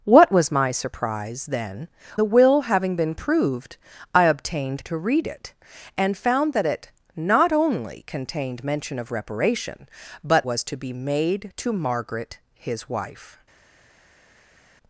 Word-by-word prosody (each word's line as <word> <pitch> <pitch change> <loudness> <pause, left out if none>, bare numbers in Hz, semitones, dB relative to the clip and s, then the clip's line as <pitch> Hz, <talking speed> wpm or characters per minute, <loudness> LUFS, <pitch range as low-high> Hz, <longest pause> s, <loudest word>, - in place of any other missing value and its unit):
What 295 +11 +10
was 170 -5 +4
my 135 -2 +2
surprise, 115 0 -5
then, 120 - -6 0.3
the 215 -1 +1
will 260 +4 +7
having 190 -5 +1
been 160 -2 -1
proved, 140 - -1 0.4
I 180 -1 +7
obtained 140 -3 -1
to 165 - -5
read 245 - 0
it - - -11 0.4
and 195 0 +1
found 270 +8 +1
that 210 -5 +1
it - - -4 0.2
not 220 - +4
only 310 -4 -1
contained 130 -4 -6
mention 145 -1 -4
of 120 +1 -8
reparation, 115 - -3 0.3
but 160 -3 +3
was 120 -2 -2
to - - -6
be 130 -2 -9
made 155 - -2
to 245 - -3
Margaret 120 - -5
his - - -8
wife. - - -9
160 Hz, 135 wpm, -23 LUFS, 130-215 Hz, 0.4 s, What